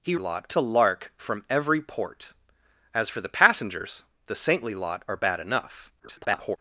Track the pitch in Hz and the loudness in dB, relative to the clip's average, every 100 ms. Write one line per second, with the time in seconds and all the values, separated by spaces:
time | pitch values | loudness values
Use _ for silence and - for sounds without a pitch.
0 | - 175 92 87 - 160 123 113 107 90 | 0 -2 -2 -6 0 0 4 6 6 4
1 | - _ - 104 - 139 147 156 151 - | -8 _ -6 -6 0 0 2 0 0 -6
2 | 92 - - _ _ _ _ _ _ 117 | -6 -8 -20 _ _ _ _ _ _ -2
3 | 110 117 95 - 208 - 107 87 - - | -2 -4 -8 4 4 4 -6 -8 -10 -14
4 | _ _ - 104 - 160 117 95 87 87 | _ _ -10 -4 0 0 -2 -6 -6 -6
5 | - 95 98 87 82 127 - - - _ | -6 -2 0 -2 -2 -4 -4 -20 -20 _
6 | - - - 101 - 98 | -20 -8 -4 -4 -4 -6